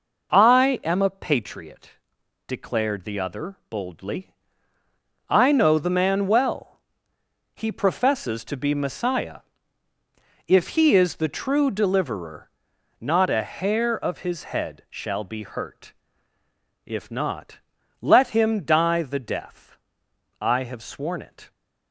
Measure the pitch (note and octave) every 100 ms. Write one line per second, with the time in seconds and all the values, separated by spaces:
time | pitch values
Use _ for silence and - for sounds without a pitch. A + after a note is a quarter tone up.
0 | _ _ _ F3 A3+ B3+ C4+ C4+ - F#3
1 | G3 - - C3+ - F#2+ D#2+ - - _
2 | _ _ _ _ - B2+ - A#2 A2 G2+
3 | G2 G2+ F#2 G#2 E3+ F#3+ _ G#2+ F#2 F2
4 | F#2+ D3 - _ _ _ _ _ _ _
5 | _ _ _ F3 C4 C#4+ D#3+ D#3 E3 F3+
6 | F#3+ G3 F#3+ A3+ C4 - - _ _ _
7 | _ _ _ _ _ - A3 - G3 -
8 | C4 C#4 - A2+ - C3+ C#3+ D3 C#3 -
9 | B3 C4 E2 - _ _ _ _ _ _
10 | _ _ _ _ - F#3 - - D#4 G3
11 | F3+ - D#3 - - C#4+ C#4+ G3+ G3 F#3+
12 | C#3 G2+ E2 D#2 - _ _ _ _ _
13 | A#2+ F3 F3+ A2+ G#2+ - F#3+ G#3+ A#3+ A3+
14 | E3 E3 F3+ E3+ - A#2 E2+ D2 _ -
15 | G#2+ G2+ G2 A2 G#2 - E2+ _ - _
16 | _ _ _ _ _ _ _ _ - G#2+
17 | - A#2 C#3+ E2 - - _ _ _ _
18 | C3+ A3+ C4+ A3+ A3 A3 D3+ D#3 E3+ E3+
19 | C#3 C#3 A2 F#2 - - _ _ _ _
20 | _ _ _ _ A2 B2 B2 A#2+ - -
21 | D3 F3 F2 - - _ _ _ _